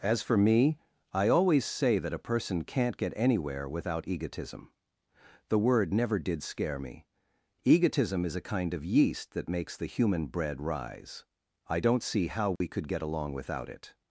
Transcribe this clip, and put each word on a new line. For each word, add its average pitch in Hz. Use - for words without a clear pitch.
"As 113
for 120
me, 113
I 98
always 156
say 117
that 78
a 80
person 101
can't 123
get 95
anywhere 73
without 82
egotism. 73
The 107
word 107
never 110
did 80
scare 76
me. 65
Egotism 123
is 80
a 90
kind 90
of 76
yeast 107
that -
makes 87
the -
human 92
bread 73
rise. 62
I 85
don't 117
see 92
how 104
we 90
could 82
get 82
along 78
without 67
it. -